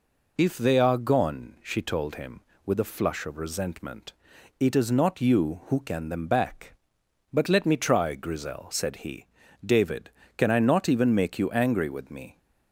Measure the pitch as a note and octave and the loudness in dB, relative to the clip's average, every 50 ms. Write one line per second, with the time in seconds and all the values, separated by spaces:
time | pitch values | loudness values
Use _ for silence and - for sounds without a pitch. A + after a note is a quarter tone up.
0 | _ _ _ _ _ _ _ - E3+ F3+ - - A#2 B2+ C3 B2+ B2+ B2+ B2+ B2 | _ _ _ _ _ _ _ 0 0 0 0 0 2 4 4 6 4 4 2 0
1 | A#2+ A2+ C#3 C3+ F#2+ D#2 D2 B1+ B1 A#1+ - _ _ - - A2 - - - E2 | 2 2 2 2 2 0 -2 -6 -12 -16 -20 _ _ -6 -6 -4 -4 -2 -4 -2
2 | D2 D2+ - - C#2+ B1+ A#1+ - _ _ _ _ _ - G2 G#2 G#2+ - - - | -4 -4 -8 -10 -12 -12 -14 -16 _ _ _ _ _ -2 -2 0 -2 -4 -4 -2
3 | G#2+ E2+ - - - D#2+ D2 D2+ D#2+ D#2+ D#2+ F#2+ F#2+ F2+ E2 - - C#2 B1+ - | -2 -2 -2 -2 -10 -10 -8 -8 -8 -6 -4 -4 -6 -6 -6 -8 -12 -12 -14 -14
4 | _ - _ _ _ _ - - - - _ _ C3 C3 - C#3 A#2+ A2 B2 B2+ | _ -20 _ _ _ _ -20 -20 -20 -20 _ _ 0 2 2 2 2 2 2 2
5 | D#3 F#3 F#3 - B2+ B2 B2+ G#2 D#2+ D2+ E2 F2 - - C3+ C#3 C#3 - F2+ D#2+ | 2 2 0 0 2 4 4 4 2 0 -4 -8 -4 -4 -4 -4 -2 -4 -6 -6
6 | D#2+ D#2+ E2+ E2+ E2 E2 A#2 B2+ G2 - - - - - - _ _ _ _ _ | -6 -6 -6 -6 -2 0 0 0 0 -2 -6 -18 -20 -20 -20 _ _ _ _ _
7 | _ _ _ _ _ _ - C#3+ D3+ - F3+ G3+ - D#3+ D#3 C3 - - B2+ G2 | _ _ _ _ _ _ -2 -2 2 4 2 2 4 2 0 0 2 2 2 2
8 | E2+ D#2 D2 C2+ - E2+ D#2+ D2 D2 D2 B1+ - E2 - - - - D2+ C#2 - | 2 -2 -4 -6 -6 -6 -6 -6 -6 -10 -10 -10 -12 -8 -6 -4 -4 -4 -6 -6
9 | - D#2+ C2 G#1 - _ _ _ _ - - _ - G2+ A#2+ A2+ G2+ E2 D2+ B1 | -12 -12 -12 -12 -16 _ _ _ _ -20 -20 _ 0 2 4 4 4 2 -2 -8
10 | - - _ _ - _ _ - B2+ G#2+ A2+ A#2 A2+ A#2+ C#3+ F#3 - - C#3 A2+ | -10 -16 _ _ -20 _ _ 0 2 4 4 4 4 4 4 2 2 0 0 2
11 | B2 B2 A2+ G2+ F#2 F2 - - G2 - - A#2 B2 B2+ B2 F#2+ D#2+ C#2+ C2+ C2+ | 2 4 4 2 2 0 0 -4 -4 0 0 0 0 2 0 0 -2 -4 -6 -10
12 | C2 C2+ - C2+ C2 B1+ _ _ _ _ _ _ _ _ | -12 -12 -14 -14 -14 -16 _ _ _ _ _ _ _ _